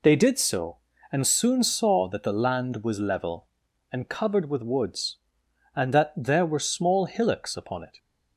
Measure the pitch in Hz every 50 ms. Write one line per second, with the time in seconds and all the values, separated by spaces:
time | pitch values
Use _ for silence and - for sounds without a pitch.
0 | - 151 151 139 - 269 247 - - - - 92 82 85 - _ _ _ _ _
1 | - - - 139 131 - - - - 240 262 254 226 - - - 233 214 190 185
2 | 92 92 98 101 - 113 101 104 120 127 127 127 127 127 120 107 104 117 107 98
3 | 104 98 95 87 - 85 85 85 _ _ _ _ _ _ _ _ _ _ - 127
4 | 120 _ - - - 220 202 202 170 139 147 127 113 117 127 135 113 92 - -
5 | - - - _ _ _ _ _ _ _ _ _ _ _ _ 147 131 131 123 147
6 | 156 - - 170 123 127 143 170 185 160 151 143 - - - - 175 175 185 196
7 | 185 - - - 233 202 107 - - - - 90 - - 95 87 82 - _ -
8 | _ _ _ _ _ _ _